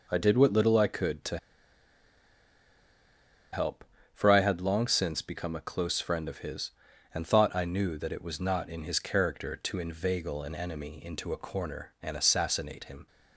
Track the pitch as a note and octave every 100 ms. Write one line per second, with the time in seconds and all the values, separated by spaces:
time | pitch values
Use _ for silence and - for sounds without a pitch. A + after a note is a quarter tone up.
0 | _ F2 G#2 A2+ C3+ G#2 G#2+ A2 G#2 -
1 | F2 D2 - E2 _ _ _ _ _ _
2 | _ _ _ _ _ _ _ _ _ _
3 | _ _ _ _ _ - D#2+ - - _
4 | _ - G#2 G2+ G2 F2 F#2 G2+ A#2+ -
5 | F2 D#2 - E2+ E2+ E2 - - F2 -
6 | - E2 D#2 - D#2 C2+ - _ _ -
7 | _ - D#2+ G#2+ G#2+ F#2 F2 F#2 G2 D#2
8 | D#2+ D#2+ E2+ D#2+ F#2 F#2 E2+ E2 D#2 -
9 | - G2+ F2+ D2+ D2 D#2 - F#2 E2 D#2+
10 | F2+ F#2 D#2+ D2 D2 D#2+ F2 D#2 D2 D2+
11 | E2+ E2 F2 D#2 - G2 E2+ C#2+ - _
12 | E2 D2+ - F#2 E2 - D2 C#2 - D2
13 | D2+ _ _